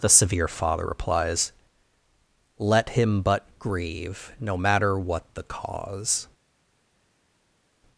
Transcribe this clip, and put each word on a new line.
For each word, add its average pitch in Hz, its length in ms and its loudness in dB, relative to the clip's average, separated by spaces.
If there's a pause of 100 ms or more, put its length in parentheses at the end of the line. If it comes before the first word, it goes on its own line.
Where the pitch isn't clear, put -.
the 139 80 0
severe 90 380 6
father 82 380 -2
replies, 85 680 -2 (1040)
Let 107 340 2
him 107 300 2
but 101 240 2 (140)
grieve, 87 800 -8
no 104 180 -4
matter 98 400 2
what 90 360 -4
the - 100 -10
cause. - 840 -6 (1700)